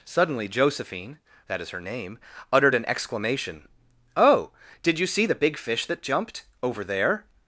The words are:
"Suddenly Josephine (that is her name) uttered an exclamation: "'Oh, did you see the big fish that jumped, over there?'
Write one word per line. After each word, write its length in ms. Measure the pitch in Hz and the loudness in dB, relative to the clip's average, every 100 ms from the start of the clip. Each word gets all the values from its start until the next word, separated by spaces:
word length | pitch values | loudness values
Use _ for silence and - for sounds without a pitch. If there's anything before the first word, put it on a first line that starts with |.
"Suddenly 440 | - - 175 127 104 | -2 2 2 0 -2
Josephine 720 | 110 143 139 117 92 101 151 _ _ | 2 2 2 -10 -10 -12 -18 _ _
(that 160 | - 92 | -8 -8
is 80 | 82 | -6
her 120 | 92 | -10
name) 360 | 87 120 92 113 - - - | -8 -8 -10 -14 -20 -20 2
uttered 240 | 135 139 | 4 6
an 140 | 127 113 | 4 0
exclamation: 800 | 123 - 113 107 135 - 80 - _ _ _ _ 160 | -4 -4 -4 -2 -2 -6 -12 -18 _ _ _ _ 4
"'Oh, 360 | 247 214 80 _ - - | 6 4 0 _ -20 -2
did 160 | 165 160 | 0 0
you 80 | 180 | 0
see 200 | - | 0
the 100 | 214 | 0
big 220 | 143 151 151 | 2 0 0
fish 300 | - 113 - | -4 -4 -4
that 160 | 170 | -6
jumped, 420 | - 147 226 - - _ | -2 -2 -2 -12 -20 _
over 220 | 127 107 | -4 -4
there?' 400 | 92 98 117 214 _ _ | -4 0 0 0 _ _